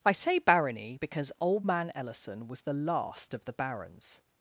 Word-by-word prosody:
I 205 - +8
say 350 - +4
barony 130 - +5
because 150 -2 -3
old 200 +4 +3
man 170 -3 +1
Ellison 115 -3 -5
was 130 0 -10
the 145 -2 -2
Last 150 +4 -2
of - - -8
the - - -8
Barons. - - -6
150 Hz, 175 wpm, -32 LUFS, 125-180 Hz, -, I